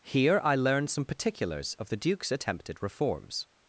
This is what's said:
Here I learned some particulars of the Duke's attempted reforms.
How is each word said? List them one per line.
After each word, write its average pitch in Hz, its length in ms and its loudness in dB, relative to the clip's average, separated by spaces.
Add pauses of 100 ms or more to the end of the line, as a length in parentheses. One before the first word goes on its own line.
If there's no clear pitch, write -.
Here 143 420 4
I 143 120 4
learned 135 340 2
some 147 160 -2
particulars 87 680 -4
of - 140 -10
the 113 80 -2
Duke's 180 340 -2
attempted - 520 -4
reforms. - 640 -4 (220)